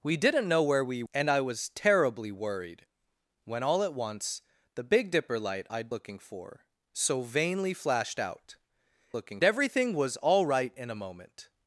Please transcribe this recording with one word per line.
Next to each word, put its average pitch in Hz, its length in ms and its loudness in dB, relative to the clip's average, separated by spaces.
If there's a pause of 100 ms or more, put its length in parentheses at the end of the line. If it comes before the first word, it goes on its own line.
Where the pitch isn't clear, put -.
We 156 140 0
didn't 233 300 2
know 165 160 4
where 139 200 2
we 127 280 -4
and 147 180 0
I 143 100 4
was 123 300 -6
terribly 127 600 2
worried, 95 540 -8 (640)
when 117 160 -4
all 160 200 2
at 180 120 -2
once 107 480 -8 (320)
the 123 100 -8
Big 202 260 2
Dipper 143 300 0
light 98 280 -6
I'd 113 220 -6
looking 104 280 -8
for - 480 -16 (280)
so 131 280 0
vainly 170 520 -2
flashed 123 440 -2
out, - 380 -8 (560)
looking - 300 -10
everything 247 520 4
was 135 240 0
all 180 280 6
right 131 300 2
in 120 140 -10
a 110 60 -6
moment. 92 540 -14 (160)